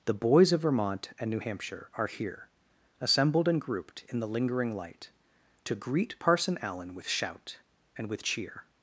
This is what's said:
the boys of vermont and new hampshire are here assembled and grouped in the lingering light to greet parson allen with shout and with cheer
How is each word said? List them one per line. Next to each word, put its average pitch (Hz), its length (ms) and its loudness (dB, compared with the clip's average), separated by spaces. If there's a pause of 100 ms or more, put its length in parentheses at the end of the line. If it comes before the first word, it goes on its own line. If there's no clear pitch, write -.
the 107 100 2
boys 139 360 6
of 165 100 2
vermont 107 580 0
and 113 100 -2
new 110 120 -2
hampshire 98 560 -8
are 110 120 0
here - 400 -8 (540)
assembled 151 480 4
and 165 120 2
grouped - 460 -6
in 120 140 -2
the 110 80 -4
lingering 120 440 0
light 87 380 -10 (540)
to - 100 -4
greet 131 440 -4
parson 170 420 2
allen 90 340 -8
with 90 140 -10
shout - 520 -6 (360)
and 110 140 -6
with 107 120 -6
cheer - 440 -6 (180)